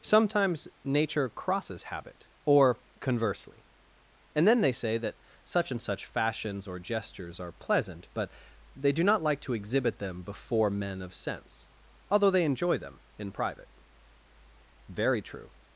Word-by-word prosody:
Sometimes 210 -6 +4 0.2
nature 145 -1 +2
crosses - - -3
habit, - - -10 0.2
or 140 -5 +7 0.2
conversely, 115 -6 -2 0.7
and 155 +5 +5
then 230 +1 +7
they 135 - +5
say 115 -2 -1
that 115 - -5 0.2
such 175 -5 0
and 120 -2 -3
such 105 -5 -3
fashions 110 -3 -2
or 90 -1 -7
gestures 90 -3 -6
are 90 -1 -7
pleasant, - - -1
but - - -3 0.4
they 140 +2 +3
do 160 +4 +1
not 205 +2 +5
like 150 -2 +1
to 130 - -3
exhibit 120 +4 0
them 90 -3 -6
before 105 +2 0
men 100 -1 -4
of 90 0 -10
sense, - - -8 0.4
although 205 -1 +6
they 185 -2 +4
enjoy 165 +5 +2
them - - -13 0.2
in 100 -1 -7
private. - - -4 1.2
'Very - - +1
true.' - - -13
125 Hz, 150 wpm, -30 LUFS, 100-155 Hz, 1.2 s, or